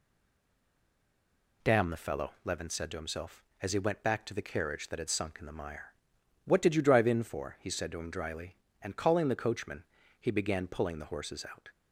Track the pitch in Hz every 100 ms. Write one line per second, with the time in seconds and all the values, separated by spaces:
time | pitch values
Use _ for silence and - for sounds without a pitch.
0 | _ _ _ _ _ _ _ _ _ _
1 | _ _ _ _ _ _ - 110 90 80
2 | - 71 69 - 98 85 85 - 78 82
3 | 80 - 82 - _ _ 98 101 101 98
4 | 110 107 - 101 - 107 78 76 - 82
5 | 80 - 80 - 73 78 73 73 - _
6 | _ _ _ _ - 185 180 156 143 123
7 | 113 117 117 71 69 - 92 - 82 85
8 | 82 92 80 80 92 _ _ _ 104 -
9 | 160 170 147 117 120 117 - 76 - _
10 | _ _ 123 104 101 92 92 - 95 80
11 | 76 76 - - - - - _ _